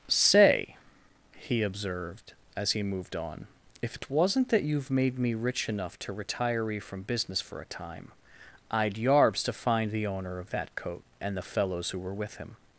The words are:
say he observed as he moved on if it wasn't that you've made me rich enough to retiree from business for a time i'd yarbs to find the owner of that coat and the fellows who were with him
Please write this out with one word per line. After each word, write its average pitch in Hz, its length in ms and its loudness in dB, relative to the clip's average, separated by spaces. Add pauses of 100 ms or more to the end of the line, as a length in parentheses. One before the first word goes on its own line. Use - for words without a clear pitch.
say 131 680 6 (580)
he 120 260 0
observed 95 720 -4 (220)
as 101 160 -2
he 107 100 0
moved 98 340 -4
on 82 340 -6 (340)
if 127 100 -6
it - 160 -12
wasn't 202 400 2
that 226 140 2
you've 147 260 -2
made 131 300 2
me 120 160 2
rich 117 340 -2
enough 98 300 -4
to - 140 -8
retiree 110 680 -2
from 95 220 -10
business 110 360 -4
for - 220 -8
a - 80 -16
time 85 420 -10 (580)
i'd 107 240 2
yarbs 123 500 6
to 120 80 0
find 113 400 2
the 107 140 0
owner 92 320 -4
of 90 140 -8
that - 220 -4
coat - 300 -6 (160)
and 101 160 -2
the 92 60 -2
fellows 92 480 -2
who 95 100 -4
were 92 140 -6
with 104 220 -6
him 90 200 -12 (240)